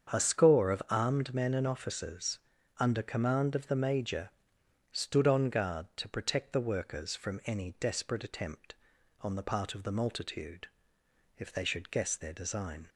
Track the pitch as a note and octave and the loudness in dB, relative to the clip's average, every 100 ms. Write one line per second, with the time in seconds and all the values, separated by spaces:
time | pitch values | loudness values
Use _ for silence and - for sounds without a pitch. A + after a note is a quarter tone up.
0 | - G#2+ - - E3 C#3+ F#2+ G2 - A2+ | -2 0 0 8 8 10 6 0 2 2
1 | A#2 C#3 C3+ B2+ B2+ C3 C3 C3 - - | 4 2 0 0 0 2 0 -2 -6 -6
2 | E2 F2 - - _ _ _ - B2 A2+ | -8 -6 -6 -8 _ _ _ 0 2 2
3 | A2 B2 A#2+ C3+ C#3+ C#3 - C3+ C3+ C#3 | 0 0 2 2 2 0 0 0 2 0
4 | A#2+ E2 F#2+ _ _ _ _ _ _ - | -2 -6 -8 _ _ _ _ _ _ -8
5 | - C#3+ C#3 C3+ C3 A#2 F#2+ E2 G2 - | 2 6 6 6 4 2 0 -2 -8 -12
6 | - A#2+ - C#3+ - C#3 A#2 G2 - D2+ | -6 -4 0 -2 0 -2 0 -2 -2 -8
7 | E2 - - G2 - G#2+ F#2 - A#2+ - | -8 -6 -6 -6 -4 -4 -4 -2 -2 -2
8 | - A#2 - - F2 - _ - _ _ | -4 -6 -6 -8 -8 -8 _ -20 _ _
9 | _ _ G#2 G2 - G#2+ G2 G2+ G2 G2+ | _ _ -4 -4 -2 -2 -4 -6 -4 -2
10 | A#2 - - - D#2+ E2+ - _ _ _ | -2 -4 -8 -8 -10 -12 -18 _ _ _
11 | _ _ _ - - - F2+ - - B2+ | _ _ _ -14 -8 -4 -4 -6 -4 -2
12 | G2+ - D#2 E2 E2+ G#2+ F#2 D#2 D#2+ | -2 -4 -8 -8 -6 -6 -6 -8 -14